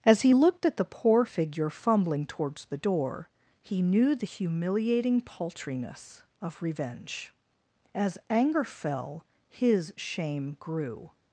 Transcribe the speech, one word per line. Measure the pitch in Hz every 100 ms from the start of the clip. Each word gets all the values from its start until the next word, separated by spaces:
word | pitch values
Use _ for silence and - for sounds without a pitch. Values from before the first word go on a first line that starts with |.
As | - 214
he | 262
looked | 254 330 -
at | 339 -
the |
poor | 180 - 233 226
figure | 240 - 160 151 151
fumbling | - - 214 175 147 147
towards | - 143 147 -
the | 175
door, | 202 180 131 - 170 _ _ _
he | - 190
knew | 180 196 262
the | 277 202
humiliating | - 175 165 175 202 226 233 247 247
paltriness | 240 - 175 - - 131 120 147 - - _ _
of | 190 -
revenge. | 165 156 127 120 - - - _ _ _ _ _ _
As | 185 202 - _
anger | 220 277 311
fell, | 240 - 156 139 143 156 _ _ _
his | - 247 202 156 -
shame | - - 156 147 139 143
grew. | - 160 135 110 - _ _